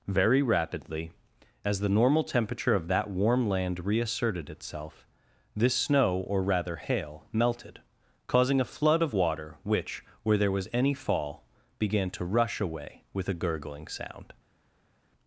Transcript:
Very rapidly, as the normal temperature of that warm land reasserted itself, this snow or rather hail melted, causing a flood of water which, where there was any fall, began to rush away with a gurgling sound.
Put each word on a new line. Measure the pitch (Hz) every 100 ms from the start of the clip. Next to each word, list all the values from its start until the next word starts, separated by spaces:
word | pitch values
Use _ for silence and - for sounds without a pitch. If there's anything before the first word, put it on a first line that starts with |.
| -
Very | 95 98 135
rapidly, | 135 90 80 82 - 80 82 - _ _ - _
as | 104 98
the | 98
normal | 101 123 156
temperature | 156 127 110 113 -
of | 104 82
that | 92 104
warm | 92 104 123 113
land | 95 92 90
reasserted | 90 110 117 - 117 90 78
itself, | 78 - 76 78 - _ _ _ _ _
this | 104 123
snow | - - 143 110 92
or | - 98
rather | 95 92 87 82
hail | - 117 76 76 -
melted, | 110 120 117 - - _ _ _ _ -
causing | 123 127 135
a | 123
flood | - 151 160
of | 160
water | 107 85 78 78 78
which, | 101 101 - - - -
where | 110 104
there | 101
was | 98 95
any | 123 135
fall, | 139 - 87 73 73 _ _ _ _
began | 107 101 92
to | - 90
rush | 113 113 -
away | 92 78 73 - _
with | 98 92
a |
gurgling | 87 87 80 76 71 78
sound. | - - - - - _ _ _ _ _ _ _ _